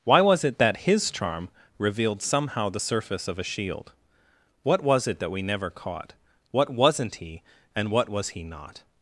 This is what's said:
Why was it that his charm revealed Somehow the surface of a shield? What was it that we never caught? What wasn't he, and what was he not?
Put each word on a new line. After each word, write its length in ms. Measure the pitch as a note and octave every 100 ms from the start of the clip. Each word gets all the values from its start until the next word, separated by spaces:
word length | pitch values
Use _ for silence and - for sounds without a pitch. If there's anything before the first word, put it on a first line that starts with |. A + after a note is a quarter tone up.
Why 180 | - D3
was 220 | G3 F3+
it 140 | D3 -
that 200 | A#2 G2+
his 340 | - G#3 -
charm 380 | - F#2+ E2 F2 _ _ _
revealed 440 | G#2 G#2 A2 G2+
Somehow 480 | - C#3+ D3 - G#2
the 100 | G#2
surface 500 | - A2+ - F#2+ -
of 120 | F2+
a 40 |
shield? 500 | F#2 - G2 - - _ _ _ _ _ _ _
What 200 | - F#3+
was 260 | C#3 C3 A#2+
it 120 | F2+
that 120 | F2
we 100 | F#2+
never 280 | F#2+ G2+ F#2
caught? 440 | - F#2+ F2 - - _ _ _
What 180 | B2 C#3+
wasn't 460 | A#2+ C#3 D3+ A2+ -
he, 260 | E2 D#2+ _ _ _ G#2+
and 140 | G#2
what 180 | A2 A#2
was 220 | G2+ G2
he 140 | F2+
not? 400 | E2 D#2 D2 - _ _